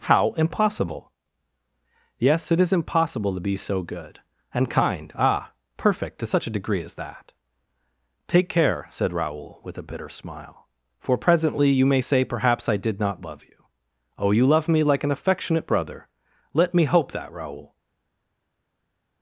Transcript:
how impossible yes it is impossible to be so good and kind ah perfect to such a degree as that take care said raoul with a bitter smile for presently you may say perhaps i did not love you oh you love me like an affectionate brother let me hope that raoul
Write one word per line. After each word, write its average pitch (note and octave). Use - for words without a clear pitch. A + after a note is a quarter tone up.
how G#2
impossible D#3
yes D3
it E3
is F3+
impossible D#3+
to F#2
be G2
so F#2+
good E2
and B2
kind G2
ah A#2
perfect -
to A#2
such -
a A2
degree G2
as D#2
that -
take F3
care G2+
said F#2
raoul D2+
with F2+
a D#2
bitter D#2
smile -
for B2
presently D3
you C3
may C3+
say C3
perhaps A#2+
i G#2+
did G2+
not G2+
love D#2
you -
oh G2+
you A#2
love D3+
me D#3
like D3
an D3
affectionate E3
brother E2
let F3
me E3+
hope D#3
that D2+
raoul D2